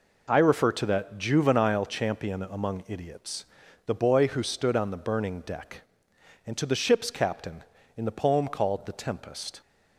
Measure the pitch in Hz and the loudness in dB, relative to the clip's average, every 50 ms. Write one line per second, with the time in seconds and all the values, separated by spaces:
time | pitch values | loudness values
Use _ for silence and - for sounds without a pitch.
0 | _ _ _ _ _ - 120 139 160 165 139 - 135 117 - - 127 104 98 98 | _ _ _ _ _ 2 4 6 6 6 6 6 4 2 2 0 0 0 0 0
1 | 101 - 104 101 95 113 135 160 151 139 127 120 110 107 107 101 98 - - - | -2 -6 -12 -8 -2 2 2 4 4 6 6 6 4 4 4 0 -2 -4 -4 -2
2 | 120 107 107 - - 104 95 92 95 95 98 101 101 98 98 92 92 - 104 92 | -2 -2 -2 -2 -4 -6 -4 -4 -6 -6 -6 -4 -4 -4 -4 -6 -8 -10 -10 -10
3 | 87 85 73 - _ - - - - _ _ - - - - _ _ - 113 - | -10 -14 -14 -16 _ -12 -12 -12 -12 _ _ -20 -20 -20 -20 _ _ -6 -2 2
4 | 123 120 127 135 143 135 - 135 113 - - - - 127 117 117 104 101 95 87 | 4 4 6 6 4 4 2 -2 -4 -4 -4 -2 -2 0 2 0 0 -2 -6 -6
5 | 85 110 110 110 104 95 90 87 - - 90 76 - _ - - _ _ _ _ | -4 -2 -2 -2 -2 -4 -6 -8 -8 -8 -10 -10 -10 _ -20 -20 _ _ _ _
6 | _ _ _ _ _ - - _ _ 113 113 - 151 131 131 - - - 240 226 | _ _ _ _ _ -20 -20 _ _ -10 -8 -6 -2 -2 -2 -2 4 2 2 2
7 | - - - - 117 92 87 - - 92 80 85 - _ _ _ _ _ _ - | 2 -10 -2 -2 -2 -2 -2 -6 -10 -12 -12 -12 -18 _ _ _ _ _ _ -4
8 | 113 113 107 - - 139 143 147 143 135 - - 110 98 101 98 - - - - | -4 -4 -4 0 0 2 2 2 0 -2 -2 -2 -2 -2 -2 -4 -6 -12 -12 -8
9 | - - 104 87 - - - - - - - - _ _ _ _ _ _ _ | -6 -8 -8 -8 -10 -16 -14 -12 -14 -14 -14 -18 _ _ _ _ _ _ _